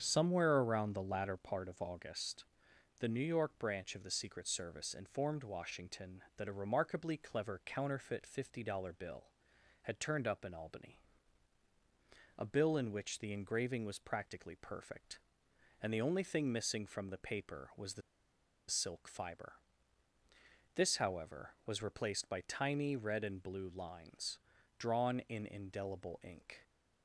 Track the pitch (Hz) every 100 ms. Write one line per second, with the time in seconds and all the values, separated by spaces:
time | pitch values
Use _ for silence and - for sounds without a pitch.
0 | - 156 170 180 165 143 120 110 104 98
1 | 95 95 98 92 - 98 92 - 87 87
2 | - - - - - _ - - _ -
3 | 117 117 151 165 156 - 113 98 92 101
4 | 92 - 101 - - - 87 80 - -
5 | 98 - 147 151 120 92 87 - 90 -
6 | 95 95 - - 101 98 101 127 165 165
7 | 165 156 - 113 104 92 - - 139 135
8 | - 120 - - 123 135 110 98 92 82
9 | 87 64 - _ _ - - - - 107
10 | - 151 113 101 98 85 80 - - -
11 | - - _ _ _ _ _ _ _ _
12 | _ - - - 107 139 160 156 120 101
13 | - - 107 101 95 113 123 123 107 -
14 | - 107 - - - 80 - 98 - -
15 | - - _ _ _ _ - - 107 110
16 | 127 185 185 165 143 117 - 110 101 -
17 | 98 92 - 104 - 73 65 - 98 104
18 | - _ _ _ _ _ - - - 85
19 | - - 90 85 - - _ _ _ _
20 | _ _ _ - - - _ - 185 -
21 | 104 87 78 73 - - - 101 104 -
22 | 113 98 - 92 - - 139 143 143 135
23 | 107 107 104 95 92 95 92 90 87 87
24 | 82 - - - _ - _ _ 120 117
25 | 123 123 - 113 104 101 98 101 98 92
26 | 92 - 90 82 - - - _ _ _